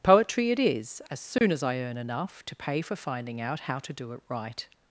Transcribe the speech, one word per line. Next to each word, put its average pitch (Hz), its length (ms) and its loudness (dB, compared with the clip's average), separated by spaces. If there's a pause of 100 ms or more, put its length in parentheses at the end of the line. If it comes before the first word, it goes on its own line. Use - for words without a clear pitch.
"Poetry 226 460 6
it 240 100 2
is, 123 400 0 (120)
as 143 80 -8
soon 226 320 2
as 143 100 0
I 127 160 0
earn 123 180 -6
enough 120 500 -6
to - 100 -12
pay 147 260 -2
for - 140 -6
finding 120 440 -6
out 127 220 -4
how 131 160 -4
to 139 160 -10
do 123 200 -10
it 120 140 -12
right." 113 400 -8 (240)